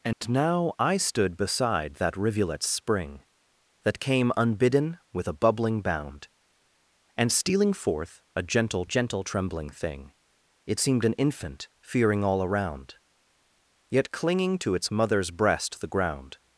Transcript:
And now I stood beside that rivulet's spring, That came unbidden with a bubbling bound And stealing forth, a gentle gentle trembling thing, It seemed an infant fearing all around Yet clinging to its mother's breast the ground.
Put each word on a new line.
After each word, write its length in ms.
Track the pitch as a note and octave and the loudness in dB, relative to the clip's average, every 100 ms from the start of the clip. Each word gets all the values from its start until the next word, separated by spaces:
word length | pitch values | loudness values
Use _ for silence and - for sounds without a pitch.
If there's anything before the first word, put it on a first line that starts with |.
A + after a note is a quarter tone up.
And 240 | A#2 A2+ A#2 | -4 -6 -2
now 460 | B2+ D#3+ F3 E3+ - | 0 2 2 -2 0
I 180 | C3 G3 | 0 2
stood 400 | - - F#2+ F2 | 0 2 0 0
beside 580 | G2+ - B2 F2+ D2+ | -2 0 0 0 -2
that 220 | D2 F2 F#2 | -2 -2 0
rivulet's 500 | G#2+ G#2 F2+ D#2 - | 0 2 0 0 -4
spring, 540 | - - G#2 D2 C#2+ _ _ _ _ _ _ | -4 0 0 -2 -10 _ _ _ _ _ _
That 160 | G#2+ - | -2 -2
came 320 | C3+ C3 B2 | 0 2 2
unbidden 640 | - A#2 G2+ B2+ C#3 D#3 E3+ _ | 2 2 4 4 4 0 -6 _
with 140 | F#2 F2+ | -6 -4
a 60 | |
bubbling 480 | D#2 A2+ A2 A2+ A2 | 2 2 2 0 0
bound 460 | F#2+ D#2+ D2 C#2+ - _ _ _ _ _ _ _ _ | -2 -4 -6 -14 -20 _ _ _ _ _ _ _ _
And 160 | - A#2+ | -2 0
stealing 420 | - - F#3+ G#3 | 2 2 2 2
forth, 480 | F#3+ - D#2 E2 - _ | 2 -2 -2 -6 -12 _
a 80 | - | -6
gentle 420 | F2+ A#2 A#2 F#2 | 0 0 2 -2
gentle 400 | F2 B2 A#2+ G2 | -2 -2 0 -4
trembling 460 | F#2+ G#2 F#2+ E2 D2 | -2 -2 -2 -4 -8
thing, 440 | - E2+ C#2 C#2 _ _ _ _ _ | -6 -6 -6 -14 _ _ _ _ _
It 140 | - G#2+ | -6 -2
seemed 260 | C#3 B2+ | 2 4
an 80 | A2+ | 2
infant 560 | - C#3 - E2+ C#2 - _ | 2 0 0 -10 -12 -18 _
fearing 420 | - B2+ A2 G#2 | -4 2 4 4
all 200 | G2+ F#2+ | 2 0
around 520 | F#2 G2+ F#2+ C#2 C2+ - _ _ _ _ _ _ _ _ _ | 0 0 -2 -6 -14 -20 _ _ _ _ _ _ _ _ _
Yet 200 | C3 C3 | 0 0
clinging 480 | - E3 F#3 F#3 F#3 | -2 0 2 0 0
to 160 | A2 | 0
its 160 | F2+ - | -2 0
mother's 400 | G#2+ A2+ G#2 F2+ | 0 2 2 0
breast 500 | E2+ G#2+ D#2+ - - | 0 2 2 -2 -8
the 60 | - | -6
ground. 520 | G2 F2+ C#2+ C2+ - _ | -2 -2 -4 -12 -20 _